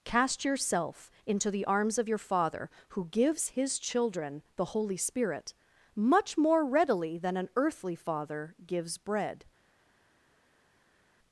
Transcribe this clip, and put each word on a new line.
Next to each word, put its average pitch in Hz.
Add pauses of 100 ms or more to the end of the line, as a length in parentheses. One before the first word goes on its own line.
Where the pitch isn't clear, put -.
Cast 247
yourself 202 (140)
into 202
the 196
arms 214
of 220
your 220
Father 175 (200)
who 180
gives 269
His 262
children 175 (140)
the 180
Holy 208
Spirit - (400)
much 277
more 311
readily 214
than 180
an 185
earthly 240
father 151 (120)
gives 170
bread. 202 (1900)